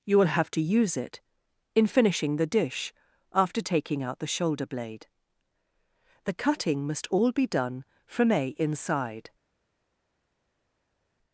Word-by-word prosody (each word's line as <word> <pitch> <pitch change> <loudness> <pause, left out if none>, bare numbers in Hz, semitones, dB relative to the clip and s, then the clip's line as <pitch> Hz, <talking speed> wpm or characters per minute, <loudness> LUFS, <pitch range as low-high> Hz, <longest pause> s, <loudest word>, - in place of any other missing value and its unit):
You 200 0 +5
will 195 -2 +7
have 165 0 +1
to 160 - 0
use 200 +3 +2
it - - -7 0.5
in 220 -1 +6
finishing 185 - +3
the 160 +1 +1
dish. 160 - -1 0.4
After 190 +4 +2
taking 150 -7 -1
out 125 0 -6
the 155 - -6
shoulder 150 -4 -1
blade 115 -5 -9 1.2
the 200 - -3
cutting 165 - 0
must 150 0 -4
all 225 +7 +3
be 265 +1 +2
done 125 - -3 0.2
from 240 -2 +2
a 135 -10 +1
inside. 145 -7 -3
160 Hz, 130 wpm, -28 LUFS, 140-200 Hz, 1.2 s, will